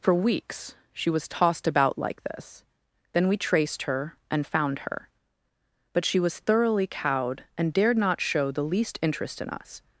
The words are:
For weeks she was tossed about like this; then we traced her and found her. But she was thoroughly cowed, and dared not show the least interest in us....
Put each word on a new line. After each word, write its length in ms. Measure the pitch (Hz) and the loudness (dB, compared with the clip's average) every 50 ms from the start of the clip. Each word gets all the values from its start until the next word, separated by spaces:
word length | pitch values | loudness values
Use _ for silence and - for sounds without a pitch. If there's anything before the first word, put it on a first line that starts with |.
For 140 | - - 175 | 4 4 2
weeks 580 | 175 185 240 208 - _ - - - - - - _ _ _ | 4 2 2 0 -2 _ -10 -14 -14 -14 -16 -18 _ _ _
she 200 | _ - - 170 | _ -4 -2 0
was 160 | 160 160 - | 0 0 -4
tossed 400 | - - - 180 170 170 - - | -4 0 2 4 2 2 0 -2
about 300 | 165 147 147 139 135 - | 0 4 4 4 4 2
like 260 | - - - - - _ | -2 -4 -4 -6 -6 _
this; 400 | - - - - - - - _ _ _ _ _ _ _ _ _ _ - | -10 -10 -10 -14 -18 -20 -20 _ _ _ _ _ _ _ _ _ _ 0
then 140 | 175 180 | 2 2
we 100 | 185 202 | 2 2
traced 460 | 208 - - - 156 151 147 - - - | 0 0 2 2 2 2 0 -4 -8 -4
her 340 | - 131 131 143 160 - _ _ _ | -4 -4 -4 -4 -8 -10 _ _ _
and 160 | 156 151 147 | -2 -2 0
found 320 | - - 165 151 139 139 - | 0 0 0 0 0 -2 -4
her. 300 | - - - - - _ _ _ _ _ _ _ _ _ _ _ _ _ _ _ _ _ _ | -6 -8 -10 -10 -12 _ _ _ _ _ _ _ _ _ _ _ _ _ _ _ _ _ _
But 120 | 175 170 | -2 -2
she 140 | - - 185 | 2 0 2
was 200 | 175 175 - - | 0 0 -2 -2
thoroughly 480 | _ - 220 226 233 233 220 202 190 | _ 2 2 4 4 2 2 0 0
cowed, 560 | - - - - 147 135 135 131 123 131 - - _ _ | -2 -4 -4 -2 0 0 0 0 -2 -4 -6 -10 _ _
and 160 | - 165 165 | -2 -2 2
dared 260 | 151 190 208 233 247 | 2 4 4 4 4
not 220 | 220 208 190 175 - | 2 2 2 0 -2
show 300 | - - - 156 139 139 | -4 -2 0 0 0 0
the 120 | 131 147 147 | 0 -2 -2
least 340 | 156 175 208 226 - - - - | 0 0 0 -2 -2 -4 -2 -2
interest 380 | 160 151 - - - - - | -2 0 -2 -6 -8 -6 -8
in 80 | - - | -8 -8
us.... 340 | - - - - - - _ _ _ _ | -8 -10 -10 -16 -20 -20 _ _ _ _